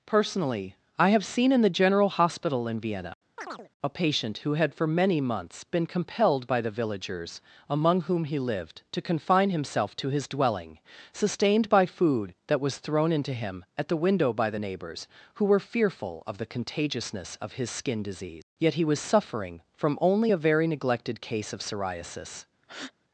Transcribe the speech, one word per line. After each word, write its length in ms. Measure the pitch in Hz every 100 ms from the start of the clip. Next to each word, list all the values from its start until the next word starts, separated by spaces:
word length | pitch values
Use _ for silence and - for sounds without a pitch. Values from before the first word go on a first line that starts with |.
| -
Personally 680 | 214 208 202 147 113 95 _ _ -
I 120 | 180
have 140 | 214
seen 280 | 180 - 254
in 100 | 262
the 80 | 214
General 400 | 175 185 196 202
Hospital 580 | - 170 - 170 127 117
in 120 | 113
Vienna, 340 | 110 98 87 - _ - 359 - 190 _
a 60 | 143
patient 500 | - 160 143 113 104
who 140 | 147
had 220 | 151 156
for 120 | - 160
many 320 | 165 196 160
months 460 | 131 107 87 -
been 220 | - 175 165
compelled 600 | 180 165 - 214 139 127
by 140 | 123
the 100 | 113
villagers 680 | 104 110 101 - 90 85 - _ - -
among 320 | 147 160 185
whom 220 | 156 175
he 140 | 151 147
lived 440 | 123 101 82 - _
to 100 | -
confine 480 | - 156 - 185 196
himself 480 | 170 139 127 104 -
to 140 | 139
his 180 | 143 -
dwelling, 500 | 139 131 98 82 80 _ - -
sustained 600 | - 208 - 202 214 220
by 160 | 202 185
food 480 | - 170 127 98 - -
that 120 | 143
was 160 | 139 -
thrown 340 | - 151 160
into 220 | 156 139
him 320 | 123 107 92 - -
at 100 | 147
the 120 | 160
window 300 | 180 196 135
by 200 | 110 110
the 100 | 107
neighbors 480 | 104 92 85 80 - - -
who 100 | -
were 160 | 202 202
fearful 640 | - 240 208 - 98 82 -
of 120 | 101
the 120 | 113
contagiousness 880 | 123 117 - 151 127 - 104 - -
of 160 | 107
his 180 | - 120
skin 320 | - - 110
disease, 400 | 101 92 90 82 - _
yet 160 | 160
he 100 | 143
was 140 | 156 147
suffering 640 | - 214 - 117 92 85 _
from 260 | _ 156 143
only 320 | 180 202 226
a 80 | 185
very 280 | 156 156 160
neglected 540 | 147 131 120 - 113
case 320 | - 110 104
of 80 | 104
psoriasis. 840 | - 104 92 87 82 - 82 - - _ _ - 269 _ _